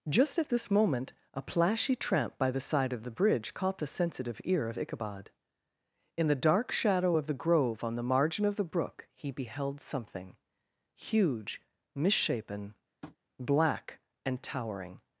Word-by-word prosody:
Just 265 - +4
at 315 - -1
this 240 -4 0
moment 185 - +3 0.2
a 135 - -5
plashy 210 - +2
tramp 195 - 0
by 130 -1 +3
the 130 +1 -1
side 135 -1 0
of 120 -3 -5
the 125 - -7
bridge 125 - +2
caught 190 0 -1
the 150 - -3
sensitive 135 - -3
ear 180 -10 +1
of 115 - -6
Ichabod. 100 -3 -6 0.9
In 165 -1 +2
the 145 -3 +1
dark 175 +10 +4
shadow 185 -7 +3
of 155 -2 +1
the 150 - 0
grove 140 -7 +2
on 115 0 -2
the 120 - -3
margin 140 +11 +2
of 205 0 +2
the 205 - 0
brook 170 -2 -4
he 140 - -7
beheld 140 +2 -5
something 100 -9 -7 0.6
huge, 155 - 0 0.3
misshapen, 110 - +1 0.6
black, 145 +5 +1 0.3
and 130 -1 -2
towering. 100 -9 -5
140 Hz, 160 wpm, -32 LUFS, 120-180 Hz, 0.9 s, Just